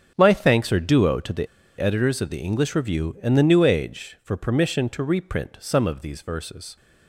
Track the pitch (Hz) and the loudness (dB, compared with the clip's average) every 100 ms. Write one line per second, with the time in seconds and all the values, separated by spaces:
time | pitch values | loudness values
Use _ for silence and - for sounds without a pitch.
0 | _ - 190 196 151 117 - 95 82 143 | _ 4 4 6 4 2 2 -2 2 4
1 | 87 64 - 87 76 _ _ - 101 107 | 4 0 -6 -8 -8 _ _ -4 -2 0
2 | 127 131 82 71 82 110 143 165 120 78 | -2 -2 -6 -6 -4 -2 -2 -2 -2 -2
3 | 80 - 117 131 151 175 160 82 62 - | -4 -4 2 4 6 6 4 2 -2 -12
4 | - - - 98 - 123 165 - 123 - | -20 -20 -8 -6 -2 -2 0 -2 -4 -6
5 | 139 180 180 - - - - 143 104 69 | -4 -4 -4 -8 -8 -14 -2 0 0 -4
6 | 73 71 - 80 - - - - _ _ | -10 -12 -10 -10 -10 -16 -18 -20 _ _